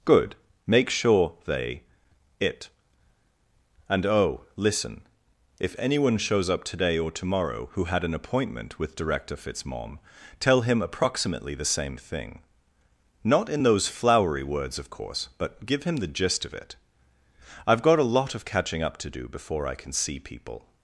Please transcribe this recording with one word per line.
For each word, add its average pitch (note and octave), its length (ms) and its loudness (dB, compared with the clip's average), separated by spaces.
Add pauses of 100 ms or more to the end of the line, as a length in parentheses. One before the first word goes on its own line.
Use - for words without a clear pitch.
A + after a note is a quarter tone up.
"Good. G#2 320 4 (300)
Make A#2+ 240 4
sure G2 560 4
they B1+ 380 -4 (560)
it. - 300 -4 (1160)
And F#2+ 160 2
oh, G2 420 2 (100)
listen. G2 460 -2 (580)
If - 180 -4
anyone C3 400 2
shows G2+ 320 0
up F2 140 0
today E2+ 340 0
or D#2+ 140 -2
tomorrow D#2+ 640 -4
who F#2+ 100 -2
had E2+ 200 -2
an E2 120 -2
appointment D2+ 640 -6
with D#2 160 -4
Director D#2 400 -4
FitzMaugham, B1+ 640 -10 (400)
tell C3 220 6
him A#2 200 2
approximately C#2+ 720 -2
the C#2+ 120 -6
same C#2 320 -2
thing. B1 440 -10 (840)
Not D#3 240 4
in D3 160 -2
those A2 260 4
flowery F#2+ 560 2
words, C#2 340 -4
of C#2+ 100 -12
course, - 480 -10
but - 300 -8
give C#3+ 180 -2
him E3+ 140 -2
the G2 100 -4
gist - 380 -2
of - 80 -12
it. - 220 -14 (920)
I've A2+ 160 4
got D#3+ 160 6
a D3 60 4
lot B2+ 300 2
of A2 120 -10
catching E2+ 360 -2
up D2+ 160 -2
to - 120 -10
do B1+ 180 -10
before D2 380 -6
I C2 80 -6
can C2+ 180 -14
see C#2 260 -4
people." A#1 520 -16 (140)